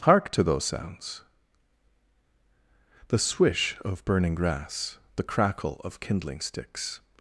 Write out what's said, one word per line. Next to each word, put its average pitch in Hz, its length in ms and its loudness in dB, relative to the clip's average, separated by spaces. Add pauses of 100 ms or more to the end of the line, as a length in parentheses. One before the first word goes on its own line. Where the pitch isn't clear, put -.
Hark 175 300 6
to - 100 2
those 80 240 2
sounds! - 600 -8 (1800)
the 113 100 2
"swish" - 640 2
of 95 240 -6
burning 90 300 4
grass 82 640 -4 (160)
the - 80 -2
crackle - 600 -2
of - 180 -10
kindling 78 400 -4
sticks? - 600 -10 (200)